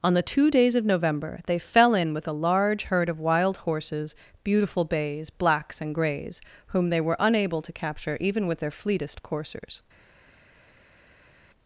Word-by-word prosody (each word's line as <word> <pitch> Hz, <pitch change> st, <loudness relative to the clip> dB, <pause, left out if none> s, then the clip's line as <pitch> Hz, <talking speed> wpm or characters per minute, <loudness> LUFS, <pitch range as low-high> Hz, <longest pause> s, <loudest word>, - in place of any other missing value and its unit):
On 180 Hz, +1 st, +4 dB
the 175 Hz, -, +3 dB
two 285 Hz, -, +3 dB
days 245 Hz, -4 st, +5 dB
of 245 Hz, -1 st, +2 dB
November, 165 Hz, -6 st, 0 dB
they 175 Hz, -1 st, 0 dB
fell 235 Hz, +7 st, +6 dB
in 170 Hz, -6 st, +1 dB
with 155 Hz, +2 st, -7 dB
a 155 Hz, -, -3 dB
large 190 Hz, +7 st, +1 dB
herd 180 Hz, -3 st, +1 dB
of 165 Hz, -2 st, -4 dB
wild 165 Hz, +4 st, +2 dB
horses, 155 Hz, -2 st, -4 dB, 0.3 s
beautiful 205 Hz, -3 st, +1 dB
bays, 155 Hz, -1 st, -4 dB
blacks, 155 Hz, -4 st, 0 dB
and 155 Hz, -1 st, -6 dB
grays, 155 Hz, +1 st, -3 dB, 0.3 s
whom 180 Hz, -2 st, +1 dB
they 170 Hz, -1 st, +1 dB
were 165 Hz, +1 st, 0 dB
unable 200 Hz, -6 st, +2 dB
to 165 Hz, +1 st, -13 dB
capture 155 Hz, -1 st, -5 dB
even 200 Hz, +2 st, -1 dB
with 165 Hz, -1 st, -3 dB
their 150 Hz, -1 st, -3 dB
fleetest 185 Hz, -3 st, -4 dB
coursers. 155 Hz, -1 st, -7 dB
170 Hz, 165 wpm, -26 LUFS, 155-195 Hz, 0.3 s, fell